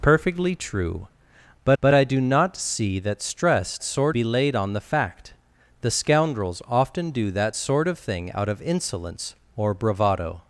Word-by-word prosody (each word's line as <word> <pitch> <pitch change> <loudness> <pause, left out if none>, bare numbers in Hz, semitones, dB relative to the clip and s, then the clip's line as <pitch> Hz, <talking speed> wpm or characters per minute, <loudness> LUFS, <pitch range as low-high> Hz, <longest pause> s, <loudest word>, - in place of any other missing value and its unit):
"Perfectly 180 +4 +3
true; 95 - -5 0.6
but 135 +1 +6
but 140 +1 +6
I 140 -1 +8
do 135 0 0
not 140 +8 +3
see 100 -4 -2
that 105 +1 -4
stress 155 - 0
sort 140 +3 +1
be 120 -6 0
laid 125 +4 +1
on 100 -2 -1
the 105 - -3
fact. - - -3 0.5
The 120 - -1
scoundrels 115 - +2
often 130 +8 0
do 115 -8 -2
that 105 +3 -1
sort 145 +4 +1
of 180 -2 -1
thing 90 0 -6
out 100 +1 -3
of 105 -1 -4
insolence 100 - -4 0.2
or 105 -1 0
bravado. 95 -4 -1
120 Hz, 165 wpm, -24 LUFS, 100-145 Hz, 0.6 s, I